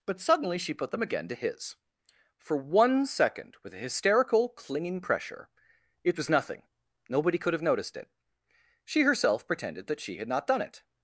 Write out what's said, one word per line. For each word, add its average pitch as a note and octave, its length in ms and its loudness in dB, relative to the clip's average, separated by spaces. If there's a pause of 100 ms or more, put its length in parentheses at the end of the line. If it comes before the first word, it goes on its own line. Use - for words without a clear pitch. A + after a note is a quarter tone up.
But F#3 140 -4
suddenly B3+ 380 2
she F3+ 160 -4
put - 180 -4
them A3 120 -4
again F2 260 -4
to A#2+ 80 -6
his - 400 -6 (640)
for - 160 -2
one A3 500 4
second, - 560 -2
with F2 120 -14
a F#2 40 -16
hysterical A3 680 2
clinging F3 540 -6
pressure. - 480 -4 (540)
It F3 120 2
was D#3 140 -4
nothing. - 340 0 (460)
Nobody D#3 280 2
could E3+ 160 0
have D#3 80 -4
noticed B2+ 340 -2
it. - 140 -12 (760)
She D#4 160 2
herself B3 440 2
pretended F#2+ 420 -6
that D3+ 120 -4
she F#2 160 -8
had A2 120 -8
not B2+ 200 -2
done C4 140 2
it. - 200 -10 (220)